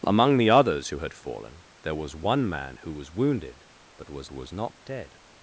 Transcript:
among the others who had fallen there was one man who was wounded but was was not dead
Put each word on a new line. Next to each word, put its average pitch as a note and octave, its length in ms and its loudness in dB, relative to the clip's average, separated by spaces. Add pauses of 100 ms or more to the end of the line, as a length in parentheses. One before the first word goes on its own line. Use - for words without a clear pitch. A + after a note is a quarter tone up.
among A#2+ 340 6
the A2+ 120 6
others G#2+ 400 6
who D2 80 -6
had D2 160 -6
fallen A#1 500 -12 (200)
there D#2 100 -4
was D2+ 220 -6
one G#2+ 340 0
man C2+ 280 -8
who E2 140 -10
was D2 220 -12
wounded G#2 520 -2 (320)
but - 120 -16
was C#2+ 220 -10
was C2+ 240 -12
not G#2 200 -6 (120)
dead B2+ 320 -12 (240)